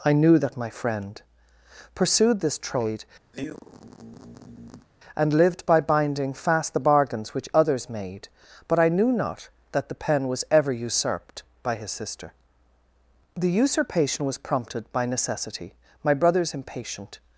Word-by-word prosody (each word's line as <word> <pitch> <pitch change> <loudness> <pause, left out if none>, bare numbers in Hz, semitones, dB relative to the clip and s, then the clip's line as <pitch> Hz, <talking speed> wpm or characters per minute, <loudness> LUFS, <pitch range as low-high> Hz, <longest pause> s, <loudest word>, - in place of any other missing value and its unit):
I 150 - +4
knew 160 +2 +7
that 140 -3 -4
my 120 -2 -5
friend 105 -3 -6 0.7
pursued 220 +5 +4
this 155 -6 -1
trade, 110 -2 -4 2.1
and 150 0 +1
lived 175 +3 +3
by 165 -2 +6
binding 145 -3 0
fast 160 +3 -1
the - - 0
bargains 140 -7 +2
which 135 - -6
others 155 -7 +2
made; 100 -3 -10 0.4
but 165 0 +3
I 165 - +6
knew 210 +9 +2
not - - -4 0.2
that - - -2
the - - -9
pen 145 -4 -1
was 125 0 -2
ever 150 -3 +5
usurped 120 -2 -2 0.2
by - - -2
his - - -12
sister." - - -7 1.0
"The 180 0 -1
usurpation 185 - +1
was 135 -2 -3
prompted 120 -5 -5
by 125 -1 -1
necessity. 125 0 -4 0.3
My 145 - +4
brother's 170 +3 +2
impatient 125 -7 -10
145 Hz, 140 wpm, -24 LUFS, 125-165 Hz, 2.1 s, knew